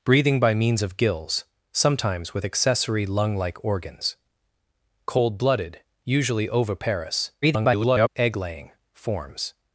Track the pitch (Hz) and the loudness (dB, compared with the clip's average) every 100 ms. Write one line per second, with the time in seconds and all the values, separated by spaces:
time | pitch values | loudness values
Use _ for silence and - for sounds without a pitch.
0 | - 135 143 135 120 110 113 113 101 92 | 6 4 6 4 4 4 2 2 -2 0
1 | 110 82 80 - - _ _ - 147 139 | 0 0 -4 -8 -8 _ _ 0 0 2
2 | 107 90 85 101 98 - 131 123 - 110 | -2 -4 -6 -6 -4 0 0 0 0 -2
3 | 101 101 107 101 90 - 110 98 78 69 | -2 0 0 0 -4 -4 -4 -4 -4 -8
4 | - - _ _ _ _ _ _ _ _ | -8 -8 _ _ _ _ _ _ _ _
5 | - 131 117 101 131 127 80 80 _ _ | -4 0 0 0 0 0 -4 -12 _ _
6 | - 139 123 110 107 120 107 98 - 95 | -2 -2 0 -2 0 0 -2 -2 -2 -4
7 | 78 - - _ 151 139 110 104 117 123 | -4 -6 -6 _ 0 2 2 2 4 4
8 | 113 - 120 110 90 80 - _ _ - | 2 2 0 0 -6 -10 -16 _ _ -10
9 | - 95 69 62 - _ _ | -6 -6 -6 -10 -10 _ _